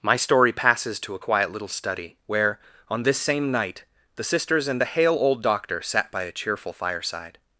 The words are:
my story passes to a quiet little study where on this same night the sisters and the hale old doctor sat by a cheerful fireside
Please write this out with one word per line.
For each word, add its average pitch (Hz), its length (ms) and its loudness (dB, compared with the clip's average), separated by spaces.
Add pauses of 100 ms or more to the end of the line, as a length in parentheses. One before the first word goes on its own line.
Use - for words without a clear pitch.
my 107 140 4
story 127 360 6
passes 117 500 2
to 101 140 -10
a 95 40 -10
quiet 101 340 0
little 104 160 -8
study 90 500 -8 (100)
where 104 320 0 (300)
on 117 140 -4
this 131 160 2
same 143 320 0
night 110 340 -4 (300)
the - 80 -8
sisters 160 440 0
and 123 140 -2
the 123 60 2
hale 165 300 2
old 135 280 2
doctor 104 400 -2
sat - 300 -2
by 95 120 -4
a 87 80 -8
cheerful 98 420 -6
fireside 85 640 -8 (220)